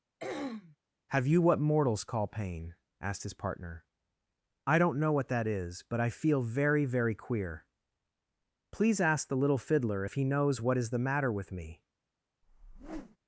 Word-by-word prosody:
"Have 135 Hz, -2 st, +1 dB
you 170 Hz, +5 st, +5 dB
what 170 Hz, -2 st, +5 dB
mortals 145 Hz, -9 st, +2 dB
call 105 Hz, -3 st, -3 dB
'pain?'" 85 Hz, -6 st, -8 dB, 0.2 s
asked 100 Hz, 0 st, -5 dB
his 100 Hz, -2 st, -8 dB
partner. 90 Hz, -3 st, -8 dB, 0.8 s
"I 155 Hz, +4 st, +5 dB
don't 170 Hz, -4 st, +3 dB
know 155 Hz, 0 st, +2 dB
what 140 Hz, -3 st, +1 dB
that 120 Hz, -3 st, -1 dB
is, 95 Hz, -4 st, -5 dB
but 115 Hz, 0 st, -4 dB
I 120 Hz, -, +2 dB
feel 150 Hz, +4 st, +1 dB
very, 145 Hz, +5 st, +2 dB
very 120 Hz, -4 st, 0 dB
queer. 95 Hz, -11 st, -5 dB, 1.1 s
Please 210 Hz, -1 st, +2 dB
ask 155 Hz, -5 st, +3 dB
the 135 Hz, -, -2 dB
Little 140 Hz, +1 st, +3 dB
Fiddler 110 Hz, -6 st, 0 dB
if 100 Hz, -, -6 dB
he 140 Hz, -, 0 dB
knows 140 Hz, -2 st, +1 dB
what 130 Hz, +2 st, +1 dB
is 120 Hz, -3 st, -1 dB
the 125 Hz, 0 st, -1 dB
matter 135 Hz, -2 st, +1 dB
with 100 Hz, -2 st, -6 dB
me." 85 Hz, -3 st, -12 dB
125 Hz, 160 wpm, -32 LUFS, 100-145 Hz, 1.1 s, you